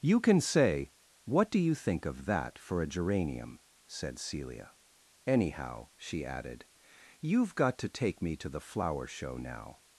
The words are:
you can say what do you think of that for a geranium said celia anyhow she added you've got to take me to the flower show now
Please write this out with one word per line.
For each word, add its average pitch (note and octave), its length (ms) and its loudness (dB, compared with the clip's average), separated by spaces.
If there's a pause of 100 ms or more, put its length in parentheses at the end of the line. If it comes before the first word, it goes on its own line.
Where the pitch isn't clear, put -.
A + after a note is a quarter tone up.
you F#3+ 160 6
can G3+ 220 8
say F2 500 4 (340)
what F3 260 2
do A3 80 4
you E3 160 4
think F2 300 0
of C2+ 200 -6
that E2 320 -2
for F2 240 -2
a D#2+ 60 0
geranium D2 720 -2 (260)
said - 320 -8
celia B1+ 540 -10 (560)
anyhow C#2+ 720 0
she - 260 -8
added B1+ 420 -10 (540)
you've G3+ 340 0
got C3 260 2
to A#2 100 -4
take - 320 -2
me E2 160 -2
to - 100 -10
the C#2+ 160 -6
flower D#2 440 -4
show C2 280 -8
now A#1 440 -12 (180)